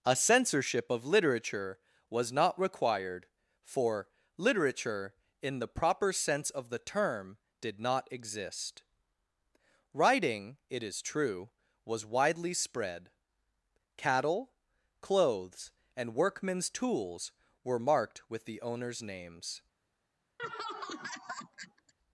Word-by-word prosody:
A 125 +1 +6
censorship 150 - +5
of 120 0 -1
literature 115 - +3 0.3
was 120 +1 0
not 160 +7 +4
required, 95 - 0 0.3
for 115 -6 -1 0.3
literature 100 -1 +1 0.3
in 135 -2 -3
the 115 - -3
proper 190 - +2
sense 150 -5 +1
of 125 -3 -8
the 120 -1 -4
term 110 - -2 0.2
did 110 -3 -7
not 130 +2 +1
exist. 110 -4 -7 1.1
Writing, 110 +3 +4
it 125 - -4
is 100 -6 -5
true, 110 -10 -2 0.3
was 110 -1 -4
widely 165 +9 +2
spread. 90 - -2 0.9
Cattle, 170 - +1 0.5
clothes, 140 - +1 0.2
and 120 -2 -5
workmen's 185 -1 +1
tools 95 - -3 0.3
were 125 -1 -1
marked 150 +5 +2
with 115 0 -8
the 110 -2 -10
owners' 120 0 -5
names. 90 -4 -9
120 Hz, 100 wpm, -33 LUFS, 105-155 Hz, 1.1 s, A